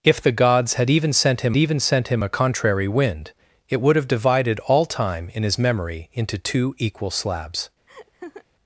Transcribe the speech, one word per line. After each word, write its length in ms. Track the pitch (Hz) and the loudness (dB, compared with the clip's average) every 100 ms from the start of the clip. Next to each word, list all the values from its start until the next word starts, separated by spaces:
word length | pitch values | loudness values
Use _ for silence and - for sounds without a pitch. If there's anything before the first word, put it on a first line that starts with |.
If 160 | 160 147 | 4 4
the 120 | 147 | 0
gods 420 | 117 123 123 123 | 4 4 4 2
had 160 | - 123 | 0 2
even 240 | 156 156 | 2 2
sent 280 | 131 139 123 | 0 0 0
him 140 | 123 120 | 0 0
even 240 | 156 151 | 0 0
sent 280 | - 135 120 | 0 0 0
him 140 | 120 | -2
a 60 | 101 | -2
contrary 640 | - 131 117 113 98 98 | 0 0 2 0 0 0
wind 420 | 117 135 78 78 _ _ _ _ | 0 0 -2 -12 _ _ _ _
it 100 | 127 | 0
would 160 | 135 156 | 2 2
have 120 | 131 | 0
divided 520 | 123 127 131 120 110 | 0 2 2 0 -4
all 240 | - 139 | 2 2
time 460 | 165 - 104 85 87 | 2 -2 -4 -4 -8
in 100 | 110 | -4
his 140 | 107 95 | -2 0
memory 520 | 123 113 85 82 82 | 0 0 -4 -8 -10
into 240 | - 110 98 | -6 -6 -6
two 360 | - 127 127 - | -4 -2 -2 -4
equal 320 | 110 - 98 | -8 -4 -6
slabs. 600 | - 104 85 78 85 - _ _ - - _ 349 - _ _ | -4 -6 -6 -8 -10 -12 _ _ -20 -20 _ -18 -18 _ _